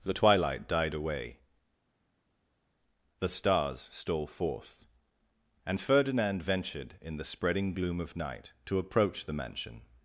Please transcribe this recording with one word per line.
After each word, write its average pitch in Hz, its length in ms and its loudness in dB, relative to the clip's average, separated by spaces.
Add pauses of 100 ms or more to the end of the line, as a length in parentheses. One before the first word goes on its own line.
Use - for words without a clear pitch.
The 92 120 -2
twilight 90 520 6
died 80 280 2
away, 73 420 -4 (1800)
the 92 100 0
stars 76 600 0
stole 78 380 -4
forth, - 580 -6 (800)
and 95 160 -2
Ferdinand 127 640 2
ventured 80 580 -4
in 80 160 -8
the 73 80 -6
spreading 92 500 0
gloom 87 260 -2
of - 160 -6
night 71 380 -8 (120)
to 95 140 0
approach 98 460 2
the - 60 -6
mansion. 60 540 -8 (200)